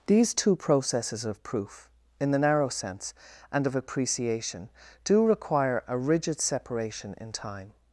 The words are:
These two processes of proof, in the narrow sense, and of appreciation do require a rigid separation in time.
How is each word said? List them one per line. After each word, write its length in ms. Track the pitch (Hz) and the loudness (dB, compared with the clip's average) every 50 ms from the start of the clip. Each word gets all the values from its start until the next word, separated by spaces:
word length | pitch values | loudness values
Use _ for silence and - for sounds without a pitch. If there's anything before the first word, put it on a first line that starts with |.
| _ | _
These 260 | - 202 220 240 - - | 6 6 6 6 4 2
two 220 | - - 214 185 | 0 2 2 2
processes 680 | - - - 151 139 131 - - 120 113 - 120 107 117 | 2 4 2 2 4 4 0 -2 -2 -4 -4 -8 -6 -6
of 180 | 110 101 - _ | -6 -8 -8 _
proof, 460 | - - 110 101 - - - - _ _ _ _ _ _ _ | -4 -4 -4 -4 -6 -12 -20 -20 _ _ _ _ _ _ _
in 120 | 139 139 | 0 0
the 80 | 139 139 | 2 2
narrow 300 | 147 147 151 151 143 123 | 4 4 4 2 2 0
sense, 440 | - - - 98 92 104 - - - _ - - - - - _ | -2 -6 -8 -8 -10 -10 -12 -14 -14 _ -20 -20 -20 -20 -16 _
and 160 | - 143 135 | -2 -2 -2
of 80 | 135 131 | 0 -2
appreciation 960 | 135 - - - 139 127 120 - - 123 117 113 113 113 - - 87 90 - _ - - - - _ _ | -2 -6 -4 -4 -4 -2 -2 -2 -4 -2 -4 -4 -4 -6 -8 -10 -12 -16 -16 _ -20 -20 -20 -20 _ _
do 220 | - 196 214 226 | 2 4 4 6
require 580 | 220 208 - - - 160 143 135 131 123 113 - | 4 2 0 0 0 0 2 2 2 0 -2 -2
a 100 | - 127 | -4 -4
rigid 440 | 123 127 143 160 170 - 170 151 - | -2 2 2 0 2 0 -4 -4 -2
separation 760 | - - 147 127 - - 123 113 113 110 107 - - 104 95 - | -2 -2 -2 -4 -6 -6 -4 -4 -4 -6 -8 -10 -12 -12 -12 -12
in 140 | 113 113 | -14 -12
time. 420 | 104 - - 107 101 98 95 104 _ _ _ _ | -12 -10 -10 -10 -10 -10 -14 -16 _ _ _ _